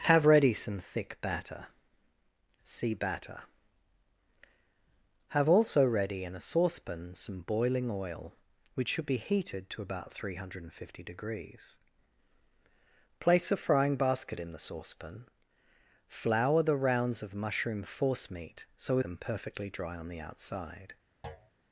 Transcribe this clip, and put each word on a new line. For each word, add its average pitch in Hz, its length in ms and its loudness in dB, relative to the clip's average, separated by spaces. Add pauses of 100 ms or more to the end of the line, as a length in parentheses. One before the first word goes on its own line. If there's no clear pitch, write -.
Have 160 220 8
ready 147 280 10
some 101 260 -4
thick - 400 -8
batter - 480 -6 (960)
(See - 300 -2
BATTER). 95 480 -4 (1900)
Have 147 200 4
also 185 360 6
ready 101 380 2
in 90 140 -6
a 92 40 -10
saucepan 90 760 0
some 92 260 -8
boiling 123 500 0
oil, 85 420 -6 (420)
which 127 120 -2
should - 180 -4
be 131 120 0
heated 113 540 -2
to - 100 -8
about 92 320 -6
three 95 220 -6
hundred 90 360 -10
fifty - 320 -14
degrees. 90 720 -10 (1400)
Place 175 320 4
a 196 60 4
frying 143 400 2
basket 131 420 -2
in 85 140 -8
the 78 120 -10
saucepan, 87 600 -12 (840)
flour 127 560 4
the 151 140 4
rounds 123 440 2
of 98 140 -8
mushroom 104 480 -2
forcemeat 95 800 -4 (140)
so 131 220 0
them 90 160 -4
perfectly - 540 -6
dry 87 260 -6
on 85 140 -8
the 85 100 -8
outside. 82 720 -10 (800)